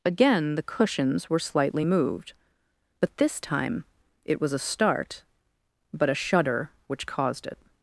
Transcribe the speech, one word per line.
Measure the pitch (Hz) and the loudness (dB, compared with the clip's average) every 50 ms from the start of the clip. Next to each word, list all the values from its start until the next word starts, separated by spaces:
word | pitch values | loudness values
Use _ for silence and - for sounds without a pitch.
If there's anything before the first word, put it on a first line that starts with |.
| _ | _
Again | 180 175 175 247 285 247 175 151 151 151 | -4 4 4 6 6 6 4 2 0 -2
the | 151 - | -2 -4
cushions | - - - 226 214 - - 135 131 - 175 - - | -6 0 2 2 2 2 0 0 0 0 -2 -2 -2
were | 160 165 | -2 -2
slightly | - - - 151 139 143 - 151 | -2 0 2 2 2 2 0 0
moved, | 156 170 185 180 131 107 90 87 - - - _ _ _ _ _ _ _ _ _ _ _ _ _ | 0 2 2 2 2 0 -2 -6 -12 -16 -20 _ _ _ _ _ _ _ _ _ _ _ _ _
but | - - _ | -4 -4 _
this | - 294 311 - - | 0 0 0 0 -6
time | - - 151 139 131 - - - - _ _ _ _ _ _ _ _ | -6 -4 -4 -2 -2 -4 -4 -8 -8 _ _ _ _ _ _ _ _
it | - 156 - | -6 -4 -2
was | 151 143 | -2 -4
a | 139 135 | -4 -4
start, | - - - - 220 202 147 - - _ - - _ _ _ _ _ _ _ _ _ _ _ _ _ _ - | -6 -8 -2 0 0 2 2 0 -4 _ -12 -20 _ _ _ _ _ _ _ _ _ _ _ _ _ _ -2
but | 151 151 135 | 0 0 2
a | |
shudder | 139 - - - 190 180 156 135 120 117 156 - _ _ _ | 2 -2 -2 2 2 2 4 2 -2 -2 -4 -8 _ _ _
which | - 139 - - | -10 -8 -8 -8
caused | - - - 135 127 135 - - | -8 -4 -2 -2 -2 -2 -4 -8
it. | - - _ _ _ _ _ | -12 -12 _ _ _ _ _